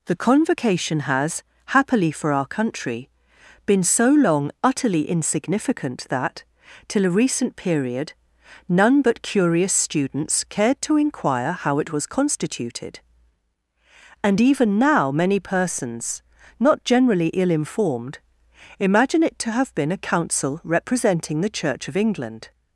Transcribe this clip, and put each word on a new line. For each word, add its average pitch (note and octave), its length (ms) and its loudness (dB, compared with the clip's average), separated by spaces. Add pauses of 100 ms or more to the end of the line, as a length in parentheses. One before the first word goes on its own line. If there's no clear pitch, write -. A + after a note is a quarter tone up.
The F3+ 100 -2
Convocation A#3 840 2
has, C#3 420 -2 (240)
happily A#3 440 2
for D3 220 -4
our C#3 140 -2
country, C#3 600 -6 (600)
been G3 160 4
so A#3 260 2
long F#3 400 4 (140)
utterly G#3 440 0
insignificant E3 1000 -4
that, C#3 340 -4 (440)
till G3+ 180 0
a F3 100 0
recent A#3+ 400 0
period, C#3 580 -4 (540)
none A3 360 4
but - 180 0
curious F3 500 0
students - 720 -2
cared A3+ 380 0
to D#4 160 0
inquire D3 540 0
how C#3+ 260 -2
it D#3 140 -4
was D3 160 -4
constituted; - 920 -6 (1200)
and G3+ 180 4
even A#3 380 4
now A#3+ 320 4
many F3+ 280 2
persons, F3 840 -4 (360)
not C4+ 240 2
generally A#3+ 520 2
ill F#3 160 0
informed, D3+ 680 -2 (600)
imagine G#3+ 420 2
it - 160 0
to - 140 -6
have B3+ 240 -2
been D3 160 -2
a G3 100 -6
council D#3+ 600 -2
representing E3+ 800 -2
the G#3 140 -4
Church - 320 -6
of C#3 80 -12
England. D3+ 540 -4 (260)